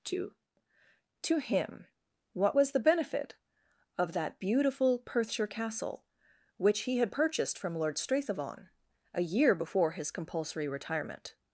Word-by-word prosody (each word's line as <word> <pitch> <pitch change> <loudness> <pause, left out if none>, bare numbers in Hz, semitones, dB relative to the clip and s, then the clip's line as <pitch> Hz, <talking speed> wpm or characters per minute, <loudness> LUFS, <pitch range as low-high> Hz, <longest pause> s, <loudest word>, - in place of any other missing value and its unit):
To 370 0 -4 0.9
to 325 - +3
him, 290 - -2 0.5
what 200 +5 +2
was 280 0 +5
the 270 - +3
benefit 315 +1 +2 0.6
of 175 -2 0
that 160 -4 -3
beautiful 260 +4 +3
Perthshire 230 -3 -1
castle 225 +2 -5 0.5
which 210 +1 +3
he 255 +1 -1
had 240 -4 +2
purchased 315 +2 +1
from 175 -4 -5
Lord 155 -2 -1
Strathavon 275 +2 -2 0.4
a 175 - 0
year 210 - +5
before 165 0 +1
his 155 -4 -5
compulsory 160 -3 -4
retirement? 145 +3 -5
215 Hz, 130 wpm, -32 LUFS, 165-270 Hz, 0.9 s, was